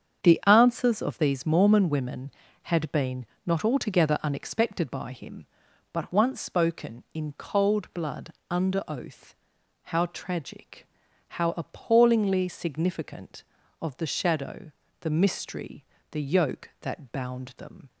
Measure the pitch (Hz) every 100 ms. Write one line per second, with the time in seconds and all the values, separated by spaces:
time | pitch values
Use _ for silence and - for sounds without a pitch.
0 | _ _ 180 165 - 214 247 - 247 220
1 | 113 - 147 135 160 160 208 208 180 143
2 | 127 135 135 _ - _ - 165 143 151
3 | 131 127 120 _ - 165 220 262 - 180
4 | 156 151 147 139 - - 233 - 139 131
5 | 123 127 - - 156 _ _ _ _ 170
6 | 156 185 247 254 - 175 170 - - 117
7 | - 160 151 - - 202 202 214 - -
8 | 156 - 131 _ _ 180 190 196 - 147
9 | - - - _ _ _ _ _ - 165
10 | 175 - - 175 - - _ - _ _
11 | _ _ _ - 170 - - - - 226
12 | 240 233 202 190 180 - 170 135 175 -
13 | - 98 95 - _ _ _ _ 160 -
14 | 160 - 180 156 - - 151 _ _ _
15 | 165 156 190 - - 151 - - _ _
16 | _ 156 139 175 143 - - _ 139 -
17 | 135 139 127 127 127 - 135 - 139 _